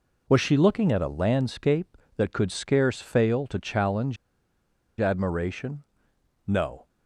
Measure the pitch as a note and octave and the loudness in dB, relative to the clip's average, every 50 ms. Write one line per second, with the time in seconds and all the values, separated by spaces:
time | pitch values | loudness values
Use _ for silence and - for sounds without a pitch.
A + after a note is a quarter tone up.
0 | _ _ _ _ _ _ C3+ C3 - - D3 C#3 D#3+ G#3 - - A3 E3+ A2+ F#2 | _ _ _ _ _ _ 2 2 4 2 2 4 4 4 2 2 0 2 2 0
1 | D#2+ C#2 D2 D2+ F2+ G#2 B2 C#3 C3 A#2+ - - - C#3+ D3 D#3+ F3 _ _ - | 0 -2 -2 -2 0 0 2 0 0 -2 -6 -2 0 0 0 0 -2 _ _ -20
2 | _ _ _ - - - - - G#2+ F#2 - - - - C#3 C#3 C3+ C3 - - | _ _ _ -2 -2 -2 0 -2 -2 -2 -2 -10 -2 0 2 2 2 2 -2 -4
3 | - - - B2 A2+ A2 A#2 C3 C#3+ B2+ - F#2+ - - - A2+ G2+ G2 G2 G#2+ | -14 -2 0 2 2 2 0 -2 -4 -6 -8 -8 -8 -4 -2 0 0 0 0 -2
4 | A#2+ C#3 A#2+ - _ _ _ _ _ _ _ _ _ _ _ _ _ _ _ - | -4 -4 -6 -8 _ _ _ _ _ _ _ _ _ _ _ _ _ _ _ -2
5 | A2 F#2+ G2 F#2 F#2+ F2+ E2+ E2+ E2+ F#2 - - - B2+ D3 D3 C#3+ _ _ _ | 0 0 0 0 -2 -2 -2 -2 -4 -4 -6 -8 -10 -10 -10 -12 -14 _ _ _
6 | _ _ _ _ _ _ _ _ _ - - F#2 - C3+ - - - _ _ _ | _ _ _ _ _ _ _ _ _ -2 0 0 0 -2 -6 -14 -20 _ _ _
7 | _ | _